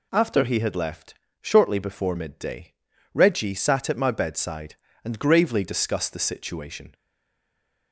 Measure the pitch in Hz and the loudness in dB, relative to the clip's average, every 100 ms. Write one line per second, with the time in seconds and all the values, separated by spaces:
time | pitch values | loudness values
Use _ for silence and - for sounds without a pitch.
0 | _ 196 220 139 123 117 110 90 80 78 | _ 0 2 2 2 2 0 0 -4 -6
1 | - - _ _ - 214 165 101 95 - | -18 -20 _ _ 4 4 6 0 -2 -2
2 | 95 87 80 71 76 64 82 _ _ _ | -2 -2 -6 -6 -8 -8 -14 _ _ _
3 | _ - 190 - 101 95 - 135 - 120 | _ 4 4 4 -6 -2 0 0 -2 0
4 | 131 113 85 - - 78 78 - _ _ | 0 0 -4 -4 -8 -8 -12 -16 _ _
5 | 120 110 143 165 160 113 92 - - 95 | -8 -2 4 4 4 0 -2 -4 -2 -2
6 | - 87 - - - 82 73 - 71 _ | -4 -4 -6 -6 -8 -8 -8 -12 -16 _
7 | _ _ _ _ _ _ _ _ _ | _ _ _ _ _ _ _ _ _